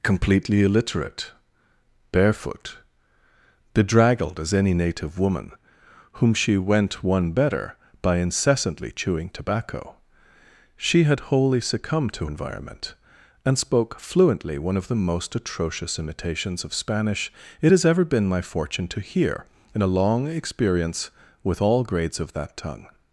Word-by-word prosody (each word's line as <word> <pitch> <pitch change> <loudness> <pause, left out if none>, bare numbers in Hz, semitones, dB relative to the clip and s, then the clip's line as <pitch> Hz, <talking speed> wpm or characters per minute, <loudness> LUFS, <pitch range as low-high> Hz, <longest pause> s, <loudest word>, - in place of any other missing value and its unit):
Completely 100 +1 +3
illiterate, 110 +4 0 0.8
barefoot, 100 +4 0 1.0
bedraggled 115 0 +4
as 80 0 -4
any 100 -1 +3
native 85 -2 -2
woman, 95 -1 -1 0.6
whom 115 -2 +3
she 110 -2 +3
went 100 +2 +1
one 95 -3 +1
better - - 0 0.2
by 90 -1 +2
incessantly 95 - +1
chewing 85 -1 -3
tobacco, 105 +4 -6 0.8
she 170 0 +4
had 145 -2 +1
wholly 135 -2 +3
succumbed 120 +3 -2
to 85 - -6
environment, 75 0 -9 0.5
and 130 0 +3
spoke 115 -4 0
fluently 170 - +2
one 90 +6 -2
of 95 -1 -3
the 120 - -1
most 90 -4 -2
atrocious 80 0 -4
imitations 85 +3 -5
of - - -10
Spanish 105 -2 -2 0.3
it 160 +3 +6
has 185 -2 +7
ever 170 +2 +5
been 120 -10 +1
my 90 -1 0
fortune 90 0 -4
to - - -6
hear - - -1 0.3
in 105 - 0
a 95 -1 +2
long 110 +8 +2
experience 90 - -2 0.3
with - - -2
all 115 +5 +3
grades 85 - -3
of - - -6
that - - -8
tongue. - - -11
100 Hz, 135 wpm, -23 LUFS, 90-120 Hz, 1.0 s, has